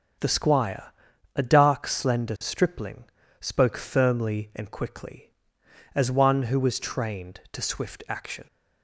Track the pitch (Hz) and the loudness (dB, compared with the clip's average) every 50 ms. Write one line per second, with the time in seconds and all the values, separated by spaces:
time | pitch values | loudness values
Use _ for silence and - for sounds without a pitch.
0 | _ _ _ _ - - - - - 151 151 135 117 98 95 - - - _ _ | _ _ _ _ -2 -2 -2 0 2 4 4 4 2 0 -6 -10 -12 -18 _ _
1 | _ _ _ _ _ _ _ - 127 120 156 147 143 147 143 - - - - - | _ _ _ _ _ _ _ -4 2 6 8 8 8 8 4 0 -4 -6 -6 -2
2 | - 135 120 120 120 110 107 - - - - - 185 - - - 107 98 - - | 0 0 0 0 -2 -4 -6 -6 -6 -8 0 0 0 0 0 -8 -10 -10 -10 -14
3 | - _ _ _ _ _ _ _ - - - - 131 120 - - - - - 139 | -20 _ _ _ _ _ _ _ -12 -6 2 2 2 2 2 -6 -12 0 2 4
4 | 131 127 123 120 113 110 107 107 104 107 _ - 110 - - - 131 - _ - | 4 4 2 0 -2 -2 -2 -4 -6 -8 _ -10 -10 -10 -6 -8 -8 -8 _ -14
5 | - - - - - _ _ _ _ _ _ _ _ _ - - - _ _ 147 | -14 -14 -16 -18 -20 _ _ _ _ _ _ _ _ _ -20 -20 -20 _ _ -2
6 | 131 123 127 135 135 135 135 139 131 113 135 135 127 127 117 - - - - 135 | 0 0 2 4 4 4 4 2 0 0 0 2 2 0 0 -2 -8 -6 -6 -4
7 | 117 110 104 95 90 90 95 - _ _ - - - - - - 123 - - - | -4 -4 -6 -8 -10 -12 -16 -18 _ _ -10 -8 -6 -6 -6 -6 -8 -10 -10 -16
8 | - - 107 - - - - - - _ _ _ _ _ _ _ | -10 -10 -10 -10 -8 -12 -14 -14 -14 _ _ _ _ _ _ _